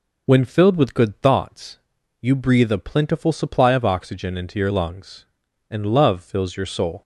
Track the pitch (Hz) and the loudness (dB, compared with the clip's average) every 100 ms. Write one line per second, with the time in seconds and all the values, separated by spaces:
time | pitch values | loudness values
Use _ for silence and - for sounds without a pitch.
0 | _ _ - 131 127 - 190 175 127 - | _ _ 2 2 4 4 4 4 -2 2
1 | 113 - 135 117 65 - - - _ _ | 0 2 0 0 -2 -16 -20 -20 _ _
2 | _ _ 117 135 127 123 113 101 - 151 | _ _ -2 -2 2 2 2 0 -2 -4
3 | 151 160 165 147 - - 127 131 113 90 | -2 -2 -4 -4 -6 2 2 2 0 -4
4 | - 95 92 92 90 104 98 98 85 92 | -6 -10 -8 -8 -8 -4 -2 -2 -4 -8
5 | - - _ _ _ _ _ 107 104 123 | -20 -20 _ _ _ _ _ -8 -2 2
6 | 143 90 - 101 92 95 95 - 90 95 | 2 0 -6 -4 -4 -6 -8 -4 -6 -6